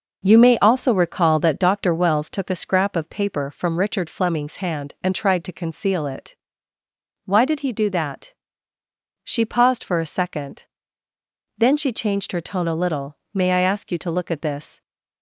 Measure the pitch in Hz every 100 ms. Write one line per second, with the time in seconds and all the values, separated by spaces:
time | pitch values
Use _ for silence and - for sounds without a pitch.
0 | _ _ 185 226 247 240 208 247 - 196
1 | 170 - 165 156 165 170 180 202 185 165
2 | 175 156 151 - - 180 - 185 196 170
3 | 156 - 202 151 139 - 175 165 202 -
4 | 170 - 180 165 147 - 185 151 143 -
5 | 190 185 202 185 180 - 165 - 196 185
6 | 147 135 - _ _ _ _ _ _ _
7 | _ _ - 196 254 302 269 214 208 180
8 | 151 135 - _ _ _ _ _ _ _
9 | _ _ - - 226 240 247 247 - 175
10 | 165 - 180 156 143 - _ _ _ _
11 | _ _ _ _ _ _ 233 294 269 226
12 | 214 202 - 175 - 185 170 165 175 151
13 | 139 - _ 190 185 180 185 202 - 170
14 | 175 165 - 156 156 143 - - _ _
15 | _ _